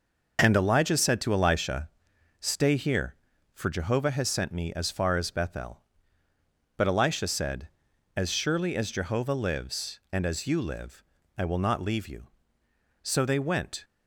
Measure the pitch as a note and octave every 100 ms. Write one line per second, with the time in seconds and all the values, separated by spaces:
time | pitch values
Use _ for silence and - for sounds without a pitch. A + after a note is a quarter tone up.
0 | _ _ _ - A2+ G2+ F#2+ B2 D#3+ D#3
1 | - A#2 - G2+ F2 E2 - C2 D#2 _
2 | _ _ _ _ - - C#3+ C#3+ D3+ A#2
3 | B1+ - _ _ _ - G2 D#2+ E2+ B2+
4 | D3 C#3 B2+ - F#2 F2 E2+ - F2 -
5 | F#2 F2 E2+ - E2+ - A#1+ - _ _
6 | _ _ _ _ _ _ _ - G2 F#2+
7 | C3+ - F2+ - C#2 C2 - _ _ _
8 | _ - F2+ - D3+ E3 F3+ A2 G#2+ -
9 | E2+ A2+ B2+ C#3 G2 D2 B1+ - - -
10 | _ F#2+ F2 E2 B2+ E3 F#2+ A#1+ A#1+ -
11 | _ _ _ - F2 F2+ G2+ A#2 F#2 A2+
12 | - A#1 B1+ _ _ _ _ _ _ _
13 | - - C3 C#3 C#3 F3+ - - - _